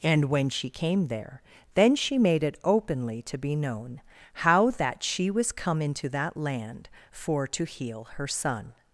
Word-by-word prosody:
And 155 -2 +5
when 140 -1 +1
she 130 0 -3
came 170 +6 0
there, 115 +2 -8 0.3
then 220 +8 +7
she 280 -1 0
made 170 -10 +5
it 145 -2 -1
openly 160 - 0
to 145 - -7
be 140 +2 -3
known 125 -2 -5 0.3
how 180 +9 +6
that 245 - -3
she 185 0 0
was 230 +3 +1
come 165 -4 -2
into 145 -1 -3
that 140 +1 -3
land 130 -7 -6 0.2
for 145 -4 -2
to 170 - -3
heal 115 -7 -9
her 140 -1 -6
son. 130 -7 -3
145 Hz, 175 wpm, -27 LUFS, 130-175 Hz, 0.3 s, then